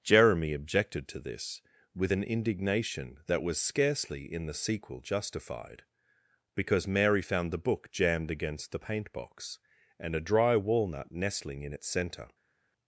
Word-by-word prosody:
Jeremy 105 -8 +8
objected 75 +1 -1
to - - -8
this - - -7 0.3
with 95 +1 +1
an 100 +1 +2
indignation 100 - -1
that - - +1
was - - -1
scarcely 140 - +1
in 85 -1 -5
the 75 - -6
sequel 100 - -3
justified, 100 +5 -6 0.7
because - - +1
Mary 100 0 +5
found 85 -2 -1
the 90 - -2
book 80 - -1
jammed 85 -1 +2
against 75 -1 -5
the - - -5
paint 105 -2 -5
box - - -10 0.4
and 85 -1 -4
a - - +1
dry 110 +8 +5
walnut 105 -4 +1
nestling 85 -6 -4
in 70 0 -8
its 75 - -9
centre. 90 -1 -3
95 Hz, 150 wpm, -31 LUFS, 80-105 Hz, 0.7 s, Jeremy